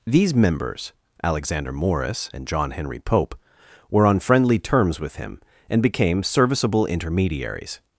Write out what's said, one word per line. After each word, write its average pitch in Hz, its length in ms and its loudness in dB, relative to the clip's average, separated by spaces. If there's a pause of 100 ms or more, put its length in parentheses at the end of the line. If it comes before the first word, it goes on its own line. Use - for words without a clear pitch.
These 165 280 2
members, 82 600 0 (300)
Alexander 76 480 -2
Morris 69 600 -2
and 65 140 -12
John 73 240 -2
Henry 67 300 -8
Pope, - 340 0 (560)
were 104 160 4
on 101 120 6
friendly 123 400 4
terms 95 400 2
with 78 180 -10
him 101 240 -12 (280)
and 113 140 2
became 98 400 0
serviceable 123 640 0
intermediaries. 80 960 -4 (180)